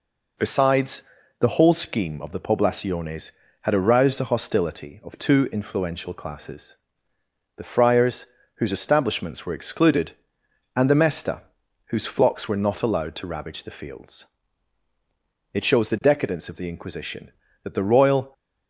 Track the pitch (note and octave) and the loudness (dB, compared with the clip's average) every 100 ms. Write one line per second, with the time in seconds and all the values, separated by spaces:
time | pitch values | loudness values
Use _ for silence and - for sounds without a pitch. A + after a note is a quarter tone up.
0 | _ _ _ _ G#2 - C3+ C3+ C3 - | _ _ _ _ 0 2 4 2 2 -2
1 | _ _ _ _ A#2+ - E3 E3 - A#2+ | _ _ _ _ 0 4 4 4 0 -2
2 | E2+ D2+ D2 F#2 - G2+ G2+ - G2 E2+ | -4 -6 -8 -8 -2 0 2 0 -2 -4
3 | E2 D#2+ - _ _ _ - G2+ F#2+ A#2+ | -4 -8 -10 _ _ _ 0 2 4 4
4 | C3+ B2+ A#2+ A#2 - - E2+ - D2 E2+ | 4 0 -2 -2 0 0 -2 -6 -14 -16
5 | E2+ - - C#3 C3+ G#2+ - G2+ F2+ E2 | -18 -4 2 2 2 -4 -4 -4 -4 -6
6 | - - D#2 D2 - D2 - - _ _ | -10 -10 -10 -10 -12 -10 -12 -14 _ _
7 | _ _ _ _ _ - - - A#2+ B2 | _ _ _ _ _ -16 -4 2 4 4
8 | B2 - - _ _ _ A2 F#2 - D3+ | 2 -2 -8 _ _ _ -2 0 2 2
9 | A#2+ - F2 C2+ - D#2 - - E3 F#2 | 2 -4 -6 -8 -8 -6 -6 2 4 4
10 | D#2+ _ _ _ _ _ _ B2+ C3 C#3+ | -2 _ _ _ _ _ _ 0 2 4
11 | D#3+ - - - _ _ _ _ _ A2 | 4 2 -2 -6 _ _ _ _ _ -2
12 | - - B2+ - - G2+ G2+ G2 A#2+ F2+ | -2 2 2 2 -4 0 -2 -2 -2 -2
13 | D#2 - F2+ D#2+ D2+ - - - C#2+ B1 | -4 -8 -8 -8 -8 -12 -12 -12 -14 -14
14 | - - - _ _ _ _ _ _ _ | -14 -14 -14 _ _ _ _ _ _ _
15 | _ _ _ _ _ G#2 - B2 G#2+ G#2+ | _ _ _ _ _ -4 2 2 2 2
16 | - C#3+ - F2 - E2+ F2 E2+ F#2 D#2+ | 2 2 -2 -4 -6 -6 -10 -8 -10 -10
17 | D2+ - - _ _ _ G2 G#2 G2 A#2+ | -10 -12 -16 _ _ _ -6 -4 4 6
18 | C#3 C#3 - _ _ _ | 6 2 -2 _ _ _